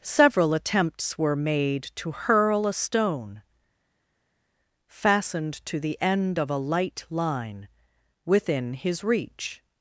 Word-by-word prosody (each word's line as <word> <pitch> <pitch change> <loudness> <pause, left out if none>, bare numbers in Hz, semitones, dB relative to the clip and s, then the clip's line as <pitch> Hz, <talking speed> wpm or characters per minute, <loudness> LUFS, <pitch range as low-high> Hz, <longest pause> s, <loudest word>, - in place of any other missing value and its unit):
Several 190 - +6
attempts 165 -1 0
were 150 -2 +2
made 145 -2 -1
to 165 - -6
hurl 210 +3 +3
a - - -1
stone, 150 - -1 1.4
fastened 185 -7 +1
to 160 - -4
the 155 0 -5
end 190 -2 +1
of 150 -2 -1
a 145 - -1
light 165 +7 -2
line, 125 -12 -4 0.6
within 165 -10 +1
his 175 +7 -4
reach. 230 +2 -3
165 Hz, 115 wpm, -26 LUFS, 145-195 Hz, 1.4 s, Several